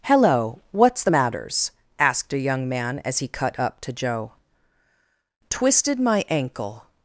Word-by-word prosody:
"Hello! 165 Hz, -, +3 dB
What's 245 Hz, +5 st, +4 dB
the 190 Hz, -, +1 dB
matters?" 135 Hz, -9 st, +1 dB, 0.3 s
asked -, -, +2 dB
a -, -, 0 dB
young 130 Hz, -1 st, -2 dB
man 125 Hz, +2 st, -4 dB
as 130 Hz, +1 st, -2 dB
he 135 Hz, -, -6 dB
cut -, -, -5 dB
up -, -, -3 dB
to 130 Hz, -, -8 dB
Joe. 120 Hz, -3 st, -5 dB, 1.2 s
"Twisted 265 Hz, +1 st, +3 dB
my 220 Hz, -6 st, +2 dB
ankle." 125 Hz, -7 st, -5 dB
135 Hz, 145 wpm, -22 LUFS, -, 1.2 s, What's